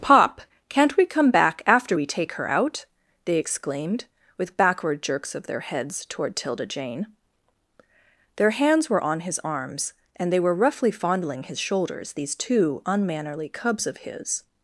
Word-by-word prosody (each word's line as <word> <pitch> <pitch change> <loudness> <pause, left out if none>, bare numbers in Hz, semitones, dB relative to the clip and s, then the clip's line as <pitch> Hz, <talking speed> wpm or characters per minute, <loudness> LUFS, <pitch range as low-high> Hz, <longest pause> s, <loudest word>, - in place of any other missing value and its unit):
"Pop, - - +7 0.3
can't 285 +4 +4
we 385 - +8
come 305 -6 +4
back 160 -9 +5
after 235 -3 +5
we 150 -5 +1
take 165 +2 -3
her - - -5
out?" 275 +4 0 0.4
they 175 -2 +1
exclaimed, 155 - -3 0.3
with 185 0 -6
backward 180 -6 +2
jerks 135 0 -3
of - - -9
their - - -5
heads - - -5
toward - - -5
'Tilda - - -4
Jane. 140 - -6 1.3
Their 210 +1 +5
hands 305 +6 +3
were 190 -5 +3
on 155 +2 -1
his 180 -2 -3
arms, 145 -2 -4 0.2
and 180 -1 -3
they 180 - +4
were 175 0 +3
roughly 245 +2 +3
fondling 175 -8 -2
his - - -10
shoulders 190 -4 -2
these 145 -1 -4
two 180 - +1
unmannerly 155 -6 -2
cubs 235 - -2
of - - -5
his. - - -5
180 Hz, 165 wpm, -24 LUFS, 155-235 Hz, 1.3 s, we